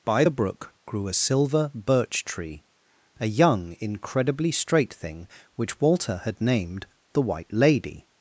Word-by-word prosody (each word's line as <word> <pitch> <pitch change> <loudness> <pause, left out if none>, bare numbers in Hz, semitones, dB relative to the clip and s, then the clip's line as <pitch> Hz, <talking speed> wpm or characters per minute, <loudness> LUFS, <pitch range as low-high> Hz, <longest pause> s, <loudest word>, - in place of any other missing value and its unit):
By - - +3
the - - +6
brook - - -5
grew 100 -2 -6
a 90 - -4
silver 145 +6 +2
birch 120 +2 +1
tree, 80 -2 -9 0.5
a 110 - -2
young, 105 - +3
incredibly 130 +9 -2
straight 150 -3 +2
thing 85 +1 -12 0.3
which 115 - -5
Walter 155 - +2
had 110 - -5
named 100 -6 -1 0.3
the 145 - +3
"White 85 -8 -5
Lady." 135 +4 +2
115 Hz, 145 wpm, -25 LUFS, 95-145 Hz, 0.5 s, the